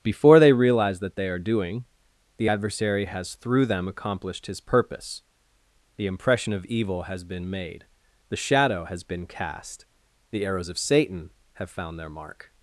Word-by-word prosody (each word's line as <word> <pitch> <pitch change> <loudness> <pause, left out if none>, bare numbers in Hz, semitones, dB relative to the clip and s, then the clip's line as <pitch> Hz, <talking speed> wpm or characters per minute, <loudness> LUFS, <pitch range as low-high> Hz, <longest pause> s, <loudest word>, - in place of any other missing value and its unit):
Before 145 +9 +9
they 150 -3 +10
realize 120 -7 +3
that 95 -2 -8
they 95 -1 -3
are 90 -1 -4
doing, 110 +3 -3 0.5
the 110 -1 +1
adversary 105 -1 -1
has 90 -2 -8
through 130 +2 +1
them 95 -5 -3
accomplished 95 -2 -8
his - - -9
purpose. - - -1 0.7
The 105 - -4
impression 110 +4 0
of 95 -2 -6
evil 100 -6 -3
has 90 0 -10
been 90 0 -9
made, 95 -3 -9 0.4
the - - -6
shadow 135 -11 +2
has 90 0 -10
been 90 -1 -9
cast, - - -10 0.5
the 105 -2 -4
arrows 95 -3 -4
of 90 -1 -6
Satan 120 - +1 0.2
have - - -10
found 80 0 -10
their 80 -1 -12
mark. 75 0 -16
95 Hz, 165 wpm, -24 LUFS, 90-115 Hz, 0.7 s, they